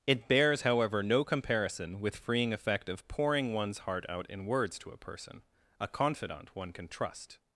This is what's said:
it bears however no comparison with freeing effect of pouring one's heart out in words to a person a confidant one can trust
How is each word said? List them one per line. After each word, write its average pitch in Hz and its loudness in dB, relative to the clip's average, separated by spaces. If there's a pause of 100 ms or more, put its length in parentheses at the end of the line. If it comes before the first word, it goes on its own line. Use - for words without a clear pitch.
it 131 2
bears 143 6
however 113 4
no 117 4
comparison 101 -2
with 104 0
freeing 120 0
effect 104 -2
of 92 -6
pouring 143 0
one's 104 -2
heart 92 -4
out 90 -6
in 98 -8
words 117 0
to - -12
a - -12
person - -12 (360)
a 104 -2
confidant 127 -4
one 90 -6
can 87 -10
trust - -8 (180)